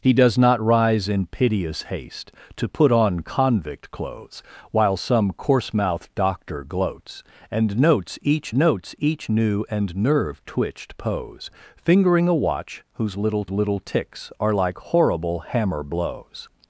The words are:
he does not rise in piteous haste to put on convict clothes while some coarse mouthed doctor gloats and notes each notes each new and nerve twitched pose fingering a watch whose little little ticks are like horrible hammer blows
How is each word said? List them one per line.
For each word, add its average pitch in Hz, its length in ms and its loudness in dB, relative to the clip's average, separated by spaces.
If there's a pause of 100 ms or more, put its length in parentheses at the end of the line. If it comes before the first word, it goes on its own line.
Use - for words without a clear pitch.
he 131 120 4
does 120 220 6
not 123 240 4
rise 113 480 2
in 98 200 0
piteous 101 560 -2
haste - 480 -10 (240)
to 117 120 -4
put 143 240 2
on 107 280 2
convict 87 720 -2
clothes - 500 -12 (300)
while 104 260 2
some 107 340 2
coarse - 440 0
mouthed 95 400 -2
doctor 95 480 -4
gloats 82 580 -6 (300)
and 110 260 0
notes 131 460 2
each 147 320 -2
notes 135 440 0
each 151 320 -2
new 107 400 2
and 101 260 -2
nerve 104 480 0
twitched - 540 -6
pose 71 520 -6 (280)
fingering 175 500 4
a 180 60 2
watch 87 500 -2 (100)
whose 104 220 -4
little 104 340 0
little 101 320 0
ticks - 580 -6
are 107 160 0
like 92 240 0
horrible 87 640 0
hammer 92 420 -2
blows 73 680 -6 (220)